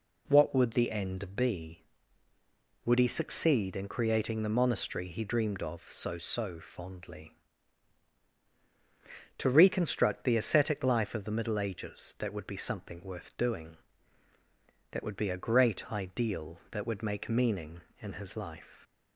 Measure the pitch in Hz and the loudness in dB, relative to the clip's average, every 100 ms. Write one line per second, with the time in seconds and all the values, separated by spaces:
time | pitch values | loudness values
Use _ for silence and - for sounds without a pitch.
0 | _ _ - 143 147 131 123 120 120 104 | _ _ 4 6 6 4 2 2 0 0
1 | 95 92 92 98 127 90 80 80 _ _ | -2 -4 -6 0 0 0 -6 -14 _ _
2 | _ _ _ _ _ _ _ _ 120 120 | _ _ _ _ _ _ _ _ 2 4
3 | 123 - 156 - 165 131 95 98 101 - | 4 2 4 4 6 4 0 -4 -6 -2
4 | 113 110 107 110 107 113 127 113 - - | 0 2 0 -2 0 2 2 0 -2 -6
5 | 90 87 101 120 110 98 80 85 - - | -6 -6 -2 0 0 -2 -6 -8 -10 -6
6 | - 87 - - 104 82 - - 90 92 | -4 -6 -6 -4 -4 -8 -12 -12 -10 -10
7 | 87 80 80 _ _ _ _ _ _ _ | -12 -14 -16 _ _ _ _ _ _ _
8 | _ _ _ _ _ _ _ _ _ _ | _ _ _ _ _ _ _ _ _ _
9 | - - - - 135 131 185 - 165 - | -20 -20 -20 -2 4 8 8 6 -2 2
10 | 110 - - 113 - 156 - 147 131 120 | 0 2 0 2 4 4 2 0 2 0
11 | 107 110 101 107 113 104 101 92 87 - | 0 -4 -4 -2 0 -2 -2 -6 -10 -10
12 | - - 104 104 101 98 - 101 - 87 | -12 -8 -6 -6 -8 -2 0 0 -6 -12
13 | 95 90 - - 123 92 80 82 _ _ | -8 -10 -10 -2 -2 -2 -8 -18 _ _
14 | _ _ _ _ _ _ _ _ _ - | _ _ _ _ _ _ _ _ _ -6
15 | - 101 101 92 - 120 123 - - 107 | -6 -2 -2 -2 2 4 4 2 -6 -6
16 | 95 - 113 87 78 82 _ 104 110 104 | -4 -2 -2 -2 -6 -14 _ -6 -4 -4
17 | 110 104 - 117 123 95 78 82 - _ | -4 -4 -2 0 2 0 -6 -12 -18 _
18 | 104 95 98 113 90 80 - - - _ | -10 -8 -6 -6 -8 -10 -16 -20 -20 _
19 | _ | _